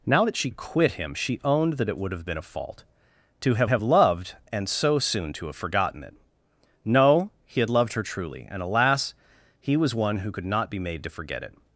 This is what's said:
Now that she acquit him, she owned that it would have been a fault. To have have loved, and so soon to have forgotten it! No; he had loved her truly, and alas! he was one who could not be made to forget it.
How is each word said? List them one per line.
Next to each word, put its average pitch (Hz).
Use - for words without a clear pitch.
Now 160
that 233
she -
acquit -
him, 76
she -
owned 156
that 117
it 80
would 92
have 85
been 85
a 76
fault. -
To 127
have 113
have 113
loved, 110
and 101
so 147
soon 87
to 82
have 71
forgotten 87
it! -
No; 139
he -
had 113
loved 120
her 113
truly, 71
and 95
alas! 123
he 139
was 147
one 107
who 101
could 92
not 101
be 101
made 85
to 82
forget 67
it. -